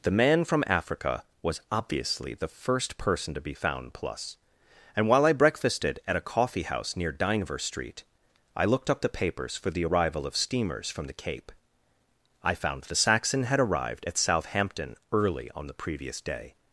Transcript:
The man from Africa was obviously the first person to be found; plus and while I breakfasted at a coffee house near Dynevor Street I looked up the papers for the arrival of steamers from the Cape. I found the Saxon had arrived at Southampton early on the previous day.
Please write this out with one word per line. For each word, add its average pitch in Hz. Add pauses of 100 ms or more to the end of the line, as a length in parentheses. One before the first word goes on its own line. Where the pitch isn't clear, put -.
The 90
man 139
from 156
Africa 80 (200)
was 82 (100)
obviously -
the -
first -
person 85
to 73
be 76
found; 64
plus - (580)
and 110
while 131
I 160
breakfasted 131
at 92
a 85
coffee -
house 60
near 85
Dynevor 92
Street - (520)
I 90
looked 120
up 139
the 123
papers -
for -
the 85
arrival 80
of 69
steamers 92
from -
the 67
Cape. - (920)
I 90
found 69
the -
Saxon 117
had 135
arrived 73
at -
Southampton 82 (160)
early 85
on 73
the 69
previous 67
day. 60 (200)